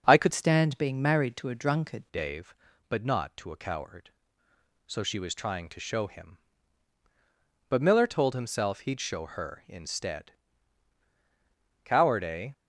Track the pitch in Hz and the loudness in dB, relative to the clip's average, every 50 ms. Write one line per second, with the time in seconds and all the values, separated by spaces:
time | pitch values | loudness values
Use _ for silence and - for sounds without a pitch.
0 | _ - 139 156 - 180 - - - 165 160 160 160 156 135 _ 151 139 135 131 | _ 10 8 10 8 2 0 2 2 4 4 4 4 2 0 _ -4 -4 -2 0
1 | 139 147 156 156 139 123 117 - - 131 123 120 - 143 143 160 156 - - 110 | 0 2 2 2 2 0 -4 -6 -8 -8 -8 -2 0 0 0 0 -2 -4 -8 -14
2 | - _ - - 78 71 73 80 92 - - _ _ _ _ _ _ _ 117 110 | -14 _ -6 -6 -6 -6 -8 -10 -12 -16 -20 _ _ _ _ _ _ _ -6 -4
3 | 110 131 131 98 71 69 _ - - 90 78 _ - 98 85 78 67 - - 92 | -2 -2 -2 -2 -2 -6 _ -14 -12 -12 -12 _ -6 -6 -6 -6 -6 -10 -16 -20
4 | _ - _ _ _ _ _ _ _ _ _ _ _ _ _ _ _ - - 113 | _ -20 _ _ _ _ _ _ _ _ _ _ _ _ _ _ _ -10 -8 -4
5 | 101 - - 101 92 87 - - - 107 95 90 85 85 - 87 - - - 113 | -4 -4 -4 -4 -6 -6 -8 -6 -4 -4 -4 -4 -8 -10 -12 -12 -8 -4 -4 -4
6 | 107 98 - - 82 82 92 _ _ _ _ _ _ _ _ _ _ _ _ _ | -4 -4 -8 -16 -18 -18 -20 _ _ _ _ _ _ _ _ _ _ _ _ _
7 | _ _ _ _ _ _ _ _ _ _ _ _ _ _ - 127 139 180 208 233 | _ _ _ _ _ _ _ _ _ _ _ _ _ _ -2 2 4 4 6 6
8 | 240 233 - - 139 131 120 127 120 - - - 107 101 98 - - 135 135 123 | 4 2 2 2 2 2 0 -2 -6 -6 -4 -2 -2 -2 -2 -4 -4 -6 -6 -4
9 | - - 101 82 80 - - - 82 73 76 - _ - 101 90 82 - - - | -6 -6 -6 -6 -8 -8 -8 -8 -8 -8 -10 -16 _ -18 -16 -14 -10 -8 -8 -6
10 | - 92 78 73 - - _ _ _ _ _ _ _ _ _ _ _ _ _ _ | -6 -6 -6 -8 -12 -18 _ _ _ _ _ _ _ _ _ _ _ _ _ _
11 | _ _ _ _ _ _ _ _ _ _ _ _ _ _ _ _ _ - 123 139 | _ _ _ _ _ _ _ _ _ _ _ _ _ _ _ _ _ 2 4 4
12 | 170 151 120 104 90 82 82 85 101 135 139 _ _ | 6 4 4 0 -2 -4 -6 -6 -8 -10 -12 _ _